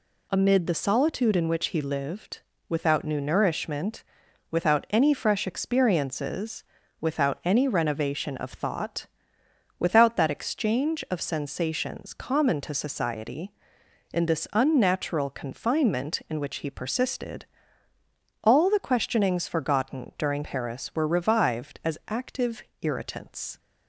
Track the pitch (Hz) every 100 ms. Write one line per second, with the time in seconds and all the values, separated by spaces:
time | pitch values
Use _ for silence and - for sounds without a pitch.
0 | _ _ _ 190 196 196 165 165 - 226
1 | 311 - 233 180 165 165 - 160 139 139
2 | 139 202 - - _ _ _ 165 165 160
3 | 151 151 143 175 202 156 - 147 185 -
4 | _ _ _ _ _ 165 165 151 - 214
5 | 294 277 220 202 - - - 247 254 170
6 | 135 - 139 - 220 - _ _ _ _
7 | 160 - 139 - - 220 277 196 156 143
8 | 143 143 - 139 - - 135 - 214 -
9 | - _ _ _ _ _ _ _ 175 220
10 | 233 - 160 151 - - 214 233 294 320
11 | - 175 - 156 147 - 165 160 - -
12 | - - - 277 285 151 - 143 143 -
13 | 123 117 110 123 190 _ _ _ _ _
14 | _ 170 165 160 - 208 285 302 190 190
15 | - 160 139 - 139 - 226 302 254 127
16 | 139 - - 156 143 - 139 - 127 -
17 | 254 - 82 78 - _ _ _ _ _
18 | _ _ _ _ 214 277 370 403 - 247
19 | - 226 196 180 - 165 147 139 131 135
20 | - - 147 143 147 139 120 120 - 156
21 | 156 175 170 226 147 117 139 - 165 151
22 | - 226 - - 240 226 - _ 156 135
23 | - - - - - - _ _